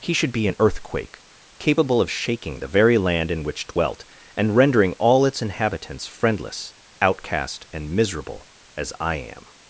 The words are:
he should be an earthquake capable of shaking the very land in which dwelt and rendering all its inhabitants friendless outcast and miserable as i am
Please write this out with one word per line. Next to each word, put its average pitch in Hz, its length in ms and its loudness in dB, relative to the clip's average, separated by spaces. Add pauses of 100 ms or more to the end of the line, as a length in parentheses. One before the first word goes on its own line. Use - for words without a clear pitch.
he 175 120 -4
should 147 180 -2
be 113 160 0
an 92 120 0
earthquake - 600 0 (380)
capable 143 420 2
of 87 100 2
shaking 80 500 -6
the 67 80 -8
very 107 300 6
land 85 320 2
in 80 140 -2
which - 240 -6
dwelt 76 380 -2 (300)
and 107 200 2
rendering 120 380 4
all 131 320 4
its 131 160 -2
inhabitants 101 640 -6
friendless - 680 -4 (300)
outcast 80 720 -2
and 76 180 -8
miserable 85 560 -4 (300)
as 73 240 -8
i 80 160 -2
am 60 300 -14 (240)